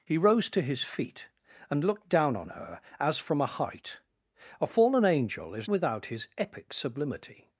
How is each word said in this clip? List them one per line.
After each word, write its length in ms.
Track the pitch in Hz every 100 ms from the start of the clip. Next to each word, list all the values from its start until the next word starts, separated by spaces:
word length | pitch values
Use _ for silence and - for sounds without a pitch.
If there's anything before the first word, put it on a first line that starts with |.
He 120 | - 160
rose 320 | 202 226 -
to 120 | 196
his 220 | 127 127
feet 440 | - - - - - _ _ - -
and 140 | 143
looked 260 | 180 208 _
down 260 | 170 147
on 140 | 107 120
her 320 | - - 87 - -
as 200 | 143 147
from 240 | - 147
a 40 | 131
height. 540 | - 117 92 - - _ _ _ _ - -
A 60 | -
fallen 380 | - 233 262
angel 500 | 202 151 117 - 82
is 160 | 107 110
without 380 | 202 160 110 -
his 220 | 110 - -
epic 360 | 101 - -
sublimity. 760 | - 135 120 147 95 - - _